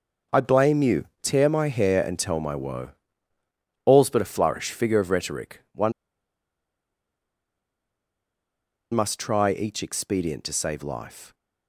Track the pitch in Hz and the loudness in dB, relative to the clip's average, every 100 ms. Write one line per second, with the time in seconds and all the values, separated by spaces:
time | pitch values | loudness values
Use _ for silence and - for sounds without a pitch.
0 | _ _ _ 135 123 131 143 147 135 82 | _ _ _ -2 2 4 4 4 2 2
1 | - _ - 139 147 156 151 120 98 95 | -2 _ -2 2 2 2 -2 0 2 2
2 | - 87 - 82 76 71 67 64 64 _ | 0 -6 -4 -4 -4 -6 -8 -10 -12 _
3 | _ _ _ _ _ _ _ _ - 135 | _ _ _ _ _ _ _ _ 6 8
4 | 131 117 95 - 80 - - - 113 107 | 6 0 -2 0 0 0 -10 -4 0 0
5 | 90 92 - 69 - - _ - 107 - | 2 -2 -2 -10 -12 -18 _ -2 -2 -2
6 | _ _ _ _ _ _ _ _ _ _ | _ _ _ _ _ _ _ _ _ _
7 | _ _ _ _ _ _ _ _ _ _ | _ _ _ _ _ _ _ _ _ _
8 | _ _ _ _ _ _ _ _ _ 117 | _ _ _ _ _ _ _ _ _ -2
9 | 104 - - 104 101 95 107 - - - | -2 -4 -2 0 0 0 -6 -6 -8 -8
10 | - 98 82 71 - - 80 76 73 60 | -4 -4 -2 -6 -8 -6 -4 -6 -8 -10
11 | - - - _ _ _ | -12 -20 -20 _ _ _